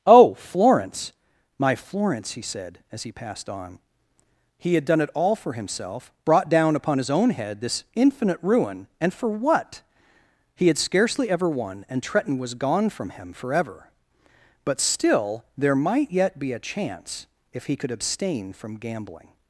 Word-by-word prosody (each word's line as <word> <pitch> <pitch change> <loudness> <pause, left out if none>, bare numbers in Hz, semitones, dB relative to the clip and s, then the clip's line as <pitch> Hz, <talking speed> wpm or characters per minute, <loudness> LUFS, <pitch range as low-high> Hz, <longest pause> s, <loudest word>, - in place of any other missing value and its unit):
"Oh, 235 +3 +12
Florence, 225 +9 +2 0.5
my - - +3
Florence!" 195 - -3
he - - -10
said, - - -9
as - - -9
he - - -11
passed - - -11
on. 90 -1 -11 0.8
He 175 - -2
had 160 -4 +1
done 160 0 +3
it 150 - -1
all 195 +5 +2
for 175 -8 -8
himself, 110 -5 -9
brought 160 - +4
down 160 -2 +4
upon 145 0 -1
his 130 +1 -3
own 215 - +4
head 105 - -7
this 120 0 -3
infinite 245 -7 +3
ruin, 175 - 0
and 170 +3 +1
for 240 - -4
what? 235 +10 0 0.7
He 180 -1 +3
had 155 - +3
scarcely 230 +5 +2
ever 180 0 +1
won, 100 -9 -6
and 130 -1 -4
Tretton 145 -11 -1
was 125 -1 -7
gone 175 - 0
from - - -10
him 90 0 -16
forever. 140 - -4 0.8
But - - -2
still 110 - +2
there 140 0 +2
might 250 - +1
yet 185 -5 0
be 135 -3 -5
a 115 - -6
chance - - -8 0.3
if 125 -1 -11
he 145 - -2
could 140 -1 -6
abstain 110 - -3
from 110 +2 -13
gambling. 110 -3 -11
155 Hz, 170 wpm, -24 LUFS, 120-195 Hz, 0.8 s, Oh